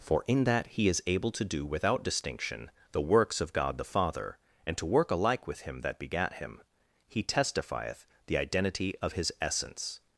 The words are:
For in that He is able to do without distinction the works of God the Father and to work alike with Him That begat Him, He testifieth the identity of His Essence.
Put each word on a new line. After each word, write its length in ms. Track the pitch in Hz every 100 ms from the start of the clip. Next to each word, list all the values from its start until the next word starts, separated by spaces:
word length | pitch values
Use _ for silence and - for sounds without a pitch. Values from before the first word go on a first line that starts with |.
For 220 | - 78 -
in 180 | 135
that 220 | 123 117 -
He 220 | - 101
is 140 | 87
able 260 | - 92 113
to 140 | -
do 200 | 101 78
without 380 | 71 78 95 127
distinction 680 | - - - 58 - 57 58 _ _
the 80 | -
works 400 | 73 110 107 -
of 120 | 78
God 240 | - 69 67
the 80 |
Father 540 | - 101 87 64 50 - _ _
and 120 | - 82
to 80 |
work 260 | 82 123 170
alike 340 | 87 107 123
with 160 | - 76
Him 200 | - 65
That 180 | 67 -
begat 360 | 71 82 92
Him, 260 | - - - - _ _ _ _
He 140 | 113
testifieth 840 | - - 139 - - 58 57 - - _ -
the 100 | 76
identity 580 | 69 92 98 - 95 -
of 120 | 82
His 200 | - 82 -
Essence. 580 | 76 - - - - - _